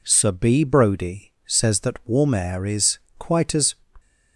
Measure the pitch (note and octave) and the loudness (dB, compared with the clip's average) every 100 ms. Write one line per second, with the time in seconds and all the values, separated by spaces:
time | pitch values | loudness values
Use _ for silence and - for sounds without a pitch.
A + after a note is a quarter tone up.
0 | - - G#2+ F2+ A#2 C3 D3 C#3+ A2 G2 | 2 2 2 0 2 2 2 4 4 0
1 | F2+ F#2+ _ _ - - A2+ G2+ B2+ - | -6 -10 _ _ -6 0 0 0 -4 -8
2 | - A#2+ D3 G#2+ F2 F#2 G2+ G#2 - - | -2 0 2 0 -2 -4 -4 -2 -2 -4
3 | _ - - E3+ D#3+ D#3 C3+ - _ - | _ -20 -2 -2 0 -2 -2 -6 _ -20
4 | _ _ _ | _ _ _